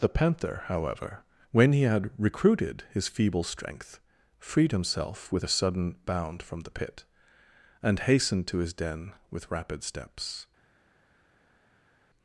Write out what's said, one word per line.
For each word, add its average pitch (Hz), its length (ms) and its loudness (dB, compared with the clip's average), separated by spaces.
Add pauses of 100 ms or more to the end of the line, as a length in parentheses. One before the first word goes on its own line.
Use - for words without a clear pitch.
The 110 80 2
Panther, - 560 0
however, - 580 -4 (280)
when 123 220 8
he 143 100 4
had 107 340 2
recruited 104 760 2
his - 160 -2
feeble 90 360 2
strength, - 560 -10 (400)
freed 156 320 2
himself 87 600 -4
with 90 140 0
a 87 60 -6
sudden 92 560 0
bound 87 360 -4
from 85 200 -10
the 80 100 -12
pit, - 340 -10 (760)
and 101 160 2
hastened 123 480 2
to 92 120 -2
his 85 140 -2
den 82 400 -8 (180)
with - 200 -10
rapid 82 320 -6
steps. - 640 -12 (1800)